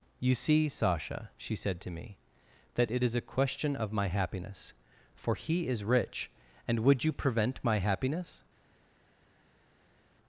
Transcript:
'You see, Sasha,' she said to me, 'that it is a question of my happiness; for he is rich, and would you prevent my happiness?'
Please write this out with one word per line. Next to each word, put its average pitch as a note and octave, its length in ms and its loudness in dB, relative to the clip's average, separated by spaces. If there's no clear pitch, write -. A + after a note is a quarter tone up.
'You B2+ 140 2
see, D#3 340 2
Sasha,' G2 680 0
she - 200 -4
said F#2 240 -2
to F#2 100 -8
me, E2+ 280 -10
'that A#2+ 140 2
it B2 140 0
is A#2 140 0
a - 140 -4
question C#3 440 0
of G#2+ 160 -2
my G#2 160 0
happiness; F#2 680 -4
for A2+ 180 -2
he E3+ 320 -2
is A2+ 160 0
rich, A2 480 0
and A2+ 160 0
would C3+ 180 6
you D#3 80 2
prevent A#2 540 0
my A2 160 2
happiness?' C3 640 -2